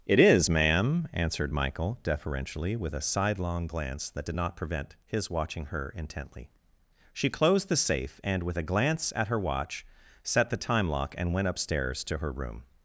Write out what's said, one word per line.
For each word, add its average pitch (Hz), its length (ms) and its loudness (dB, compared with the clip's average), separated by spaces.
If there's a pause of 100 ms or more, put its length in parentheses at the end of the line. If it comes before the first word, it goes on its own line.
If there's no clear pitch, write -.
"It 98 140 6
is, 143 300 8
ma'am," 90 640 4
answered 82 420 -2
Michael, 73 520 -2
deferentially 78 720 -4
with 82 180 -4
a 69 80 -4
sidelong 92 640 -2
glance 76 460 -6
that 76 140 -6
did 80 100 -4
not 85 220 -2
prevent 78 400 -6 (100)
his 107 240 -4
watching 80 360 -4
her 71 300 -6
intently. 73 540 -10 (640)
She 139 160 0
closed 185 400 2
the 156 80 2
safe - 440 0
and, 95 220 0
with 85 140 -2
a 85 40 -2
glance 113 540 0
at 110 120 -2
her 113 120 0
watch, 71 460 -2 (360)
set - 280 2
the 117 80 -2
time 107 320 0
lock 69 280 -2
and 87 140 0
went 95 160 2
upstairs 67 560 -2
to 78 140 -4
her 76 120 -4
room. 64 360 -8 (180)